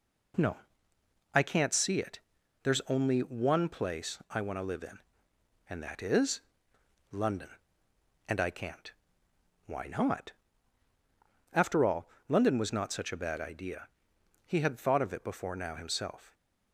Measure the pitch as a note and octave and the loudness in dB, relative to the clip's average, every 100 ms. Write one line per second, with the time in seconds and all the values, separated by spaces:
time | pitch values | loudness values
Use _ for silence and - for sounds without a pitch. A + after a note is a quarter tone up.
0 | _ _ _ - C3 - - _ _ _ | _ _ _ 0 0 0 -16 _ _ _
1 | _ _ _ C#3+ C#3 E3+ C#3+ - - F3+ | _ _ _ 2 2 2 2 2 2 0
2 | - - _ _ _ _ C3+ C3 - C3+ | -2 -12 _ _ _ _ 0 0 2 2
3 | C3+ B2+ A2+ A#2+ B2+ D#3+ E3+ - F#2+ D#2+ | 4 2 0 0 4 4 2 -2 -2 -2
4 | - - - A2+ G2+ F#2+ F#2+ E2+ E2 - | -8 -12 -6 -4 -2 -4 -4 -6 -8 -16
5 | _ _ _ _ _ _ _ F2 D2 D2 | _ _ _ _ _ _ _ -8 -8 -8
6 | F#2 E3+ C4+ - _ _ _ _ _ _ | 2 2 2 -2 _ _ _ _ _ _
7 | _ G2 G#2+ F#2+ - - _ _ _ _ | _ -2 0 -2 -8 -20 _ _ _ _
8 | _ _ - G2+ F2+ - E2+ - - _ | _ _ -4 0 0 -2 -10 -10 -18 _
9 | _ _ _ _ _ _ - C#2+ C#2+ F#2 | _ _ _ _ _ _ -10 -8 -6 0
10 | B3+ - - - _ _ _ _ _ _ | 0 0 -6 -20 _ _ _ _ _ _
11 | _ _ _ _ _ E3 F3 E3 A2+ E2+ | _ _ _ _ _ 0 2 4 4 2
12 | - - - D#3+ B3 B2+ G#2+ G#2+ G2 - | -4 -20 0 4 6 4 2 0 -2 -4
13 | - E2+ E2 D#2 D#2+ D#2+ F#2 D#2 - _ | -6 -4 -4 -4 -6 -8 -8 -8 -12 _
14 | _ _ _ _ _ E3+ D3+ A#2+ C3+ C#3 | _ _ _ _ _ 0 0 0 2 2
15 | A2+ F2 - - F#2 F#2 F2 D#2+ E2 - | 2 -4 -6 -6 -6 -4 -6 -8 -6 -4
16 | F#2+ - - _ _ _ _ | -4 -10 -20 _ _ _ _